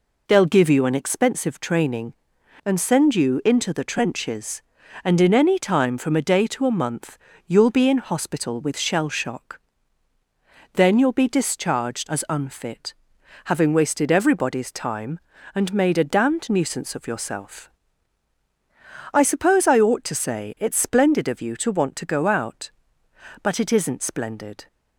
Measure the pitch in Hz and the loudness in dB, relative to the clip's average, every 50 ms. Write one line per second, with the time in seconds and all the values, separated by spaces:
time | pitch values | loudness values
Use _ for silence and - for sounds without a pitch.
0 | _ _ _ _ _ - 208 202 190 160 - 190 180 156 147 135 131 127 127 139 | _ _ _ _ _ 4 4 6 6 6 6 4 6 6 4 4 4 2 0 -2
1 | - - - - 247 254 214 - - 165 - - - - 175 165 160 135 120 113 | -4 -6 -2 0 0 0 0 -2 -6 -8 -8 -8 -6 -2 0 0 0 0 -2 -6
2 | 113 120 - _ _ _ _ _ _ _ _ - _ 202 190 175 - - 247 269 | -8 -10 -14 _ _ _ _ _ _ _ _ -8 _ -2 -2 -2 2 2 4 6
3 | 302 302 240 196 143 131 127 139 - 220 240 247 - 196 160 - 131 - - 226 | 6 4 4 4 2 2 2 2 2 2 2 2 0 -2 -4 -6 -6 -6 -2 -2
4 | 240 180 - - - - 113 107 107 - - - _ _ _ _ _ - - - | -2 -2 -2 -4 -8 -8 -8 -8 -8 -10 -12 -12 _ _ _ _ _ -20 -20 -6
5 | _ 185 175 170 180 180 202 247 294 349 381 370 - - 196 151 127 123 123 123 | _ 0 4 4 4 4 6 4 4 4 2 0 -2 -2 0 0 0 0 -2 -4
6 | - 160 156 156 - - 180 190 226 220 - - 269 262 233 185 131 120 117 - | -4 -2 -2 -2 0 0 0 0 0 -2 -2 -2 -2 -2 0 0 -2 -4 -4 -8
7 | - - - _ _ _ - _ _ - 170 196 220 240 - 254 254 262 277 254 | -12 -16 -20 _ _ _ -20 _ _ 2 4 4 4 4 4 2 2 2 2 0
8 | - - 175 156 - - - 143 - 127 117 120 147 147 135 - - - 180 165 | -2 -4 -6 -6 -6 -8 -8 -8 -6 -6 -6 -4 -6 -6 -6 -4 -4 -2 -2 -2
9 | 156 147 - - - 127 120 127 _ _ - _ _ _ _ _ _ _ _ _ | -2 -2 -6 -6 -6 -8 -10 -12 _ _ -20 _ _ _ _ _ _ _ _ _
10 | _ _ _ _ _ _ _ _ _ _ _ - - _ _ - 185 180 202 233 | _ _ _ _ _ _ _ _ _ _ _ -20 -20 _ _ 4 4 4 6 4
11 | 269 262 240 - 262 240 - 277 233 - - - - 180 143 123 120 120 123 - | 4 2 2 2 0 2 2 0 0 -2 -6 -6 -2 -2 -2 0 -2 -4 -6 -8
12 | - - 147 147 - - 160 147 139 135 - - - 117 113 _ - - - _ | -8 -6 -6 -6 -4 -4 -4 -4 -4 -6 -10 -10 -10 -10 -10 _ -14 -16 -16 _
13 | _ _ _ _ _ _ - - _ - 127 147 165 151 156 160 156 - - - | _ _ _ _ _ _ -20 -20 _ -4 0 2 2 2 4 2 0 0 -2 -4
14 | 156 135 160 190 214 302 269 175 131 127 - 131 123 - _ - - 123 110 110 | 0 2 2 2 4 2 0 0 -2 -4 -4 -6 -8 -8 _ -8 -6 -6 -6 -6
15 | 110 120 160 - _ _ _ - - - _ 196 202 185 196 202 185 180 170 170 | -6 -8 -10 -10 _ _ _ -20 -20 -8 _ -2 -2 0 0 0 0 2 2 0
16 | 156 143 - 196 226 277 311 330 - - 214 185 160 - - 131 110 - - - | 0 2 2 2 2 2 0 -2 -2 -2 0 0 0 -2 -4 -8 -8 -8 -12 -10
17 | - - 117 110 - - 107 101 98 - - - - _ _ _ _ _ _ _ | -8 -8 -8 -8 -8 -8 -8 -10 -10 -14 -20 -20 -20 _ _ _ _ _ _ _
18 | _ _ _ _ _ _ _ _ _ _ _ _ _ _ _ _ _ - - - | _ _ _ _ _ _ _ _ _ _ _ _ _ _ _ _ _ -20 -20 -18
19 | - - - 294 277 - - - - 349 381 381 359 330 277 226 214 208 240 - | -18 -2 2 2 2 2 0 0 2 2 2 4 4 4 4 4 4 4 2 -2
20 | _ - 156 - - - 117 107 104 107 110 _ 214 226 - - - - - 247 | _ -8 -8 -6 -6 -6 -6 -6 -8 -10 -8 _ -6 -4 -2 -4 -4 0 2 4
21 | 277 302 302 247 147 131 123 - 120 117 117 - - 233 202 180 143 131 _ - | 4 4 2 0 -2 -4 -6 -4 -6 -8 -6 -4 -4 -2 0 0 -2 -2 _ -10
22 | 175 - 165 143 151 196 214 165 117 113 _ _ - - _ _ _ _ _ _ | -8 -4 -4 -2 0 0 0 -2 -4 -6 _ _ -20 -20 _ _ _ _ _ _
23 | _ _ _ _ - - - - _ 202 185 - 220 - 233 220 175 151 127 - | _ _ _ _ -20 -20 -20 -6 _ -4 -2 -2 -2 0 0 0 0 0 -6 -6
24 | - - _ - 120 113 110 107 107 104 104 - - _ _ _ _ _ _ | -8 -8 _ -8 -8 -8 -10 -12 -14 -16 -16 -18 -20 _ _ _ _ _ _